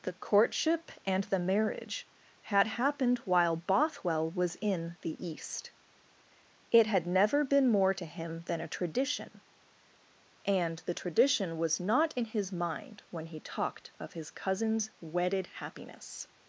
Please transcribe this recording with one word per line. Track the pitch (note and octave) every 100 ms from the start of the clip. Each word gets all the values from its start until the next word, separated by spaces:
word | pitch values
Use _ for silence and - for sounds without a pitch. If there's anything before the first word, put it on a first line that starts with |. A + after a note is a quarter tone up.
The | -
courtship | F3 - G#3 A3+ - D4+ E4 - -
and | - F#3+
the | G3 F#3
marriage | F3 G3 A3 - - - - _ - _
had | - G3+
happened | G#3 A3+ C4 C#4+ B3 B3
while | - F3+ E3+
Bothwell | E3 - G3 D#4 - F3+ D#3+ D#3+
was | F3+ F3 -
in | G#3 F3+ E3 E3+
the | E3 -
East. | F3 D#3 - - - _ _ _ _ _ _ _ _ _ _
It | A#3 A3
had | G3+ E3
never | F3+ G#3+ C#4+
been | C#4 C#4+ C4
more | G#3 F#3+
to | F#3+ D#3+
him | F3+ D#3+ E3
than | E3+ E3
a | D#3+
tradition; | - F3 F#3 C4+ - - G#3 _ _ _ _ _ _ _ _ _ _ -
and | F#3+ E3+ E3 -
the |
tradition | E3+ F3+ D#3+ C4+ - F3+ E3
was | E3 -
not | F3+ C4 D#4+
in | B3
his | A3 A3 F#3+
mind | E3+ F3 D3+ - G3 -
when | E3+ D#3+
he | D#3+
talked | - - E3 - - -
of | D#3+
his | E3 D#3
cousin's | - - F#3+ A3 A3 G#3 _
wedded | D#3+ E3+ F3+ F#3+ F3 -
happiness. | D3+ - - - - - - _